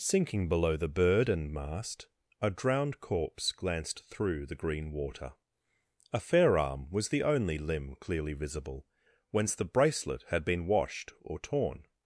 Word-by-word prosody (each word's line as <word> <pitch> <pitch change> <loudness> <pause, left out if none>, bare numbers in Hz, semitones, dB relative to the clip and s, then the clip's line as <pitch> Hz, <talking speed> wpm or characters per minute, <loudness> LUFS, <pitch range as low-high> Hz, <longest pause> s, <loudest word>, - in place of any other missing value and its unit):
Sinking 125 - +2
below 85 -1 +3
the 85 +2 -1
bird 90 - +4
and 75 -5 -1
mast, 75 +8 -7 0.3
a 105 - +3
drowned 130 +8 0
corpse - - -1
glanced 85 -4 -4
through 85 -9 -3
the - - -8
green 75 -1 -4
water; 70 -2 -7 0.8
a - - 0
fair 175 +1 +6
arm 70 -2 -1
was 105 +3 -1
the 145 - +2
only 110 - +2
limb 75 -3 -4
clearly 80 -4 -3
visible, 75 -2 -8 0.4
whence 105 -1 +2
the - - -2
bracelet - - +2
had 85 -2 +1
been 85 +1 0
washed 105 +4 0
or - - -8
torn. - - -2
85 Hz, 155 wpm, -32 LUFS, 75-105 Hz, 0.8 s, fair